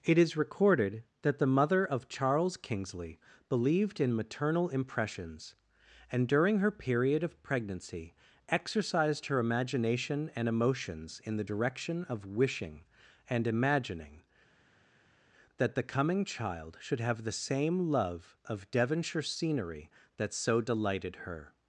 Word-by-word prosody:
It 165 0 +5
is 165 -1 +6
recorded 150 - +3 0.2
that 145 -1 +2
the 145 - +3
mother 145 +8 +5
of 130 -6 -4
Charles 150 +7 +1
Kingsley 90 - -7 0.3
believed 160 - +2
in 125 -5 +3
maternal 150 +10 0
impressions, 110 - -4 0.6
and 125 0 +2
during 160 - +5
her 210 +2 +3
period 135 - +1
of 175 -2 -5
pregnancy 90 -9 -5 0.3
exercised 155 -8 +1
her 135 -3 +2
imagination 125 +5 0
and 115 0 0
emotions 115 -9 -1
in 110 -1 -4
the 105 -1 -4
direction 125 +11 -2
of 105 -5 -6
wishing, 105 - -1 0.5
and 120 -1 +1
imagining, 115 - 0 1.4
that - - +1
the - - 0
coming 165 +9 +1
child 85 - -7
should 145 - -3
have 115 -1 -1
the 110 - -4
same 160 - 0
love 90 - -1
of 100 -3 -8
Devonshire 155 +6 +1
scenery 125 - -3 0.3
that - - -3
so 115 -1 +2
delighted 100 -6 -2
her. 80 -5 -12
125 Hz, 130 wpm, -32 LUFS, 105-150 Hz, 1.4 s, is